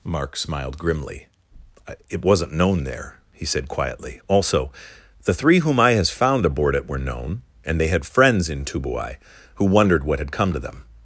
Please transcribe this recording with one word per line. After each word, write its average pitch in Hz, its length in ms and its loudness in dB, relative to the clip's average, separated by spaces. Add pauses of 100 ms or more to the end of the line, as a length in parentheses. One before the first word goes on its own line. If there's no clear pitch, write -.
Mark 76 320 -6
smiled 67 420 -6
grimly. 78 500 -6 (800)
"It - 140 -6
wasn't 87 300 2
known 87 300 2
there," - 360 -10 (120)
he - 140 -12
said 67 220 -4
quietly. - 600 -8
"Also, 95 440 2 (520)
the 98 100 2
three 160 260 4
whom 147 200 2
I 120 120 6
has 104 180 2
found 127 360 2
aboard 71 300 0
it 69 120 -4
were 71 100 -6
known. 65 440 -6 (220)
And 80 160 -2
they 80 100 0
had 80 180 -2
friends 113 420 2
in 71 160 -8
Tubuai, 62 520 -8 (380)
who 101 100 0
wondered 95 380 4
what 73 140 0
had 69 140 -8
come 98 200 0
to 73 80 -4
them. - 260 -12 (200)